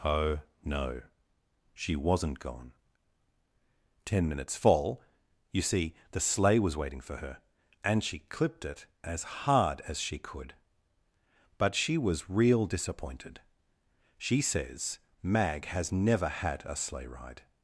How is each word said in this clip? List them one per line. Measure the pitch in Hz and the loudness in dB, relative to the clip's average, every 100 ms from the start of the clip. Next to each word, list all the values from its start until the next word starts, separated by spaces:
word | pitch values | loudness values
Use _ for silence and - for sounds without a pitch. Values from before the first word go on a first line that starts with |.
Oh, | 76 76 78 76 - _ | 2 2 2 -2 -6 _
no; | 76 71 67 62 - _ _ _ _ _ _ | -4 -2 -4 -6 -12 _ _ _ _ _ _
she | - - 76 | -10 -4 0
wasn't | 78 90 80 67 | 2 2 0 -4
gone | 67 60 62 _ _ _ _ _ _ _ _ _ _ _ _ _ - | -10 -10 -16 _ _ _ _ _ _ _ _ _ _ _ _ _ 0
ten | 101 82 | 2 2
minutes; | 71 67 - | 0 -6 4
fall | 113 78 78 127 _ _ _ _ _ | 6 6 2 -6 _ _ _ _ _
you | 95 | -2
see | - 98 82 - _ | 0 0 -2 -6 _
the | 92 | -4
sleigh | - - 98 113 | -2 4 6 6
was | 98 73 | 4 0
waiting | 71 67 | -6 -8
for | - 69 | -10 -10
her, | 67 - _ _ _ _ | -10 -12 _ _ _ _
and | 98 107 | 0 0
she | - 78 | 0 -10
clipped | _ - 160 - | _ -2 -2 -2
it | 76 73 - _ | -10 -10 -16 _
as | - 82 | -8 -8
hard | - - - 135 85 71 | -8 -6 2 4 4 -2
as | - 73 | -8 -6
she | - 73 | -6 -8
could. | - 69 65 - _ _ _ _ _ _ _ _ _ _ | -10 -14 -14 -18 _ _ _ _ _ _ _ _ _ _
But | 101 - | 2 2
she | - 160 | 0 2
was | 110 80 - | 2 0 0
real | 95 117 120 101 | 4 6 6 2
disappointed; | 90 - - - 65 - - _ _ _ _ _ _ _ _ | -2 -4 -6 -10 -10 -14 -18 _ _ _ _ _ _ _ _
she | - 135 | 0 2
says | - 80 64 62 - - _ _ | 2 -2 -4 -8 -8 -8 _ _
Mag | 92 110 92 76 - | 0 2 2 0 -4
has | 90 82 | -4 0
never | 92 104 110 80 | 2 2 2 0
had | - 85 71 - | -2 -4 -4 -8
a | |
sleigh | 73 - 69 62 | -8 -8 -8 -10
ride." | 62 64 62 _ _ | -14 -14 -16 _ _